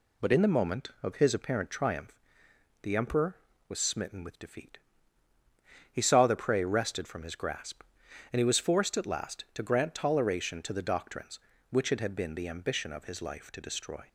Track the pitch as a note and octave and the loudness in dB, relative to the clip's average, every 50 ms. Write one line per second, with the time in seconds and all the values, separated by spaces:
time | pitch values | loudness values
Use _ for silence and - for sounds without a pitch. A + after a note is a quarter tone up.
0 | _ _ _ _ - G2 A#2 D#3 G3+ G#3+ E3+ B2 F#2+ E2+ F#2 B2+ - - - _ | _ _ _ _ 4 6 6 6 6 6 4 4 4 2 0 -4 -4 -10 -12 _
1 | - F#2+ - - D3 C3+ - G2+ - - C3 A2+ F2+ - - - C#3 B2+ F2+ D2 | -6 -6 2 4 4 4 4 0 -2 -2 -2 -2 -2 -4 -4 -2 0 0 0 -2
2 | D#2 - _ _ _ _ _ _ _ _ _ _ _ _ _ _ - G2+ G2 G#2+ | -8 -12 _ _ _ _ _ _ _ _ _ _ _ _ _ _ -4 0 0 0
3 | A#2+ A#2+ - D3+ D#3 F3+ F#3 _ _ _ _ _ _ _ F#2+ - - - - A2+ | 0 2 0 0 0 0 -4 _ _ _ _ _ _ _ -4 -2 -2 -2 -2 -2
4 | G2 - - G2 E2+ E2+ _ _ - - - - - - - - _ _ _ _ | -6 -6 -6 -10 -12 -12 _ _ -16 -14 -14 -16 -16 -16 -20 -20 _ _ _ _
5 | _ _ _ _ _ _ _ _ _ _ _ _ _ - - - - _ _ B2 | _ _ _ _ _ _ _ _ _ _ _ _ _ -20 -20 -20 -20 _ _ 0
6 | A#2 - C#3+ B2+ B2+ A#2+ A2 - - - A2+ G2 F2+ F2+ G2+ A2+ A2+ - - - | 4 6 8 8 8 6 4 0 0 0 2 2 2 2 2 2 0 0 -6 -8
7 | F2+ - - F2 D#2+ E2 - - - D#2+ D2 - - - - _ - _ _ _ | -10 -10 -12 -12 -10 -12 -10 -6 -6 -6 -6 -6 -10 -14 -16 _ -20 _ _ _
8 | _ - - - - - - B2 A#2+ A#2+ B2+ - - - E3+ F#3+ G3 - - A3+ | _ -20 -20 -20 -14 -4 0 2 4 4 4 4 4 4 2 2 2 0 -2 -4
9 | - G#2 E2+ D2 - - - - - _ _ - A2 G#2+ B2 B2 D3 E3 - - | -2 -2 -4 -4 -4 -8 -12 -14 -14 _ _ -10 -2 2 2 2 2 0 -4 -2
10 | - C#3+ D#3 D3 B2 G#2 F#2 F2 - - E2+ E2 - - G#2 G2 F#2 F#2+ F#2 E2+ | 0 2 2 2 2 2 0 -2 -4 -6 -6 -8 -8 -6 -6 -4 0 0 -2 -2
11 | - - - - - - - - _ _ _ _ _ _ - B2+ C3 - C#3 - | -2 -6 -12 -12 -12 -12 -18 -20 _ _ _ _ _ _ 0 0 2 2 -2 0
12 | A2 G2+ G2 G2 F2+ D#2+ D#2 F2 F2 E2+ E2 F2+ F2+ - C3 - - E2 D2+ D2+ | -2 -4 -2 -4 -4 -4 -4 -6 -6 -6 -8 -4 -4 -2 -2 -2 -6 -6 -10 -10
13 | - - F2+ - F2 D2 C#2 - - - - - - - - - - - D#2 - | -10 -10 -10 -8 -8 -8 -8 -10 -14 -14 -16 -14 -10 -8 -10 -10 -8 -10 -12 -12
14 | - - | -12 -14